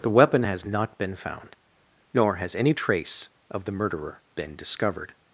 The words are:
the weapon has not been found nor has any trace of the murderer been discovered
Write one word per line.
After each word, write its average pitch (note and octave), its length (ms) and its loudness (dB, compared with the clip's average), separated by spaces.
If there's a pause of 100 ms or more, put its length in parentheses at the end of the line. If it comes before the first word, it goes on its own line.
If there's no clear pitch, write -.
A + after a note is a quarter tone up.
the A#2+ 80 -2
weapon B2 340 6
has G2 220 -2
not G#2 340 -2
been F#2+ 180 -4
found - 400 -12 (580)
nor G#2 220 4
has F2+ 200 -6
any C3+ 180 4
trace - 540 -2 (240)
of F#2+ 140 -6
the G#2 60 -4
murderer F2 500 -4 (120)
been D2+ 220 -8
discovered - 580 -4 (200)